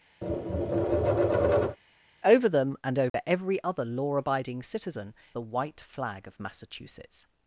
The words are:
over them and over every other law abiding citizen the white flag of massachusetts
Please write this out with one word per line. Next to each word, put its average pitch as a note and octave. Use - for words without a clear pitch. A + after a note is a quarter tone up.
over A#3+
them C#3
and C3
over B2+
every F#3
other F3
law C3+
abiding C3
citizen A2
the A#2+
white B2
flag G#2
of -
massachusetts -